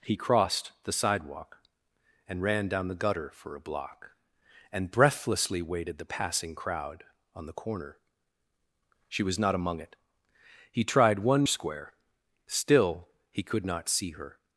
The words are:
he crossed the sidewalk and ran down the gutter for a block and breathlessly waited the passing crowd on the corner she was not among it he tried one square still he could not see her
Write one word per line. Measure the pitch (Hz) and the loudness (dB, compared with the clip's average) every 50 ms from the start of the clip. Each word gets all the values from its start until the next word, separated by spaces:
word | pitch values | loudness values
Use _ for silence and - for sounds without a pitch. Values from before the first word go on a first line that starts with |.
| - | 0
he | - 107 | -2 -2
crossed | - - - 123 110 98 95 - - - - _ _ _ | -2 2 4 4 6 4 4 0 -6 -6 -10 _ _ _
the | 107 | -6
sidewalk | 98 - - 104 104 98 78 71 71 82 - _ - _ _ _ _ _ _ _ _ _ _ _ _ _ _ | -4 0 2 2 0 0 -2 -8 -12 -12 -12 _ -20 _ _ _ _ _ _ _ _ _ _ _ _ _ _
and | - 95 90 | -8 -4 -2
ran | 90 101 107 104 101 | 0 2 2 2 0
down | 95 98 95 92 | 0 -2 -2 -2
the | 92 92 | -2 -4
gutter | 87 - 104 98 85 76 69 - | -2 0 0 0 -2 -4 -8 -12
for | - - 76 73 | -14 -12 -12 -12
a | 71 | -10
block | - 78 76 73 69 69 - _ - - _ _ _ _ _ _ _ _ - - - _ | -8 -6 -6 -6 -6 -8 -12 _ -20 -20 _ _ _ _ _ _ _ _ -20 -20 -20 _
and | - 98 95 90 | -6 -6 -6 -2
breathlessly | - 117 135 147 - - - 123 104 - - - 98 87 | 6 6 6 6 6 2 -2 -2 0 0 0 -2 -2 -4
waited | 85 80 90 87 82 85 80 | -2 -2 -4 -4 -4 -6 -8
the | 76 - | -10 -10
passing | _ - - 104 87 - - - 82 80 | _ -6 -6 -4 -2 -2 -4 -4 -6 -10
crowd | - - 98 87 80 71 73 78 80 - _ _ _ _ _ _ | -6 -6 -4 -4 -4 -6 -8 -10 -14 -18 _ _ _ _ _ _
on | 87 80 | -12 -12
the | 76 78 | -12 -12
corner | - - 113 110 92 76 71 - _ _ _ _ _ _ _ _ _ _ _ _ _ _ _ _ _ _ _ _ _ _ | -10 -6 -6 -6 -6 -6 -10 -14 _ _ _ _ _ _ _ _ _ _ _ _ _ _ _ _ _ _ _ _ _ _
she | _ - - 104 | _ -6 -2 -2
was | 95 90 | -2 0
not | 95 107 98 95 | 0 0 0 2
among | 92 87 87 85 80 | 0 0 -2 -4 -4
it | 78 - - _ _ _ _ _ _ _ _ _ _ - - - - _ | -8 -14 -18 _ _ _ _ _ _ _ _ _ _ -20 -20 -20 -20 _
he | _ 120 113 | _ -2 -2
tried | - - 139 120 110 104 98 | 2 6 6 8 8 6 4
one | 101 123 135 139 143 | 2 4 4 4 4
square | 131 - - - 80 76 73 71 - _ _ _ _ _ _ _ _ _ _ _ | 2 0 -2 -4 -8 -8 -8 -12 -16 _ _ _ _ _ _ _ _ _ _ _
still | - - - - - 147 135 104 87 80 85 87 _ _ _ _ _ | -8 -6 -6 4 6 6 6 6 4 0 -4 -10 _ _ _ _ _
he | _ - 90 | _ -8 -4
could | - - 110 90 | -2 -4 -2 -2
not | 92 87 82 - | -2 -4 -4 -2
see | - - - 101 87 | -2 -2 -2 -2 -6
her | 76 80 73 69 - _ _ _ _ | -10 -10 -12 -14 -14 _ _ _ _